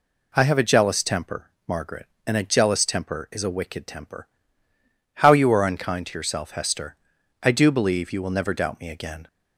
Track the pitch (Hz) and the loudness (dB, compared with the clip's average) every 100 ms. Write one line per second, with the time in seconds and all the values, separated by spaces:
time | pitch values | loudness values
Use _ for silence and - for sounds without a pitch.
0 | _ _ _ - 131 139 113 117 104 92 | _ _ _ 2 4 2 4 4 4 0
1 | - 95 82 - _ _ - 85 - - | -2 -4 -6 -12 _ _ -6 -6 -6 -14
2 | - _ - 110 98 - 107 101 - 95 | -16 _ -4 -4 0 2 2 2 -2 -4
3 | 82 78 73 107 98 90 87 - - 76 | -6 -10 -10 -8 -6 -6 -8 -10 -12 -16
4 | 73 - - _ _ _ _ _ _ _ | -14 -18 -18 _ _ _ _ _ _ _
5 | _ - 147 147 131 107 95 90 - 90 | _ 4 6 8 6 4 2 -2 -6 -6
6 | 87 82 78 80 76 - - - 76 _ | -8 -8 -6 -8 -8 -8 -6 -6 -8 _
7 | _ _ _ _ 127 123 151 131 98 90 | _ _ _ _ 0 4 2 4 0 -2
8 | 85 98 92 92 95 87 80 - 85 78 | -4 -6 -4 -4 -4 -4 -4 -6 -14 -12
9 | 82 78 80 _ _ | -12 -12 -16 _ _